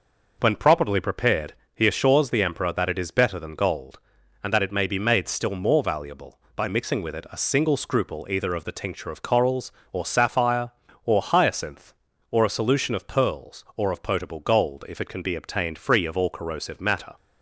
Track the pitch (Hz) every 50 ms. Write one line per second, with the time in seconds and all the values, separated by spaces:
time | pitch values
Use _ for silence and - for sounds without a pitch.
0 | _ _ _ _ _ _ _ _ 113 113 104 - - 147 165 - 156 107 101 98
1 | - 101 - - - 123 101 82 76 - - _ _ _ _ - 113 107 - -
2 | - 135 135 147 147 127 - 110 95 87 85 - 95 87 82 - 90 90 87 92
3 | 90 82 _ - 123 113 92 87 78 78 78 - 101 95 82 69 65 67 - -
4 | _ _ _ _ _ _ _ _ - 101 107 107 98 98 101 101 98 90 98 95
5 | 101 117 117 101 90 - - - - 104 98 92 92 110 143 156 117 95 80 76
6 | 73 71 71 69 69 67 _ _ _ _ _ - 107 104 95 120 - - 143 110
7 | 87 80 76 80 - - - - - - - 135 160 156 143 123 - - - 120
8 | 92 - 80 76 - - 98 95 95 92 87 85 80 90 - - - 95 85 -
9 | - 85 78 - - - 123 120 123 127 131 131 - - _ _ _ _ - 92
10 | 85 - - 123 120 113 - 131 120 120 120 120 120 120 _ _ _ - - _
11 | _ - 107 101 - - - 180 170 113 - - - 78 69 - - - _ _
12 | _ _ _ _ _ _ - 113 110 101 - - 110 113 135 143 - - - 92
13 | - - - 135 131 104 78 69 - - - - - - _ - 104 98 90 -
14 | - - 98 90 87 78 82 78 - - 113 110 90 73 69 69 - - 85 -
15 | 101 - - 98 85 95 87 80 - - - 104 90 85 80 - - - 131 110
16 | 82 80 80 92 92 87 - - 85 82 80 76 - - 80 - 90 104 101 90
17 | - - - _ _ _ _ _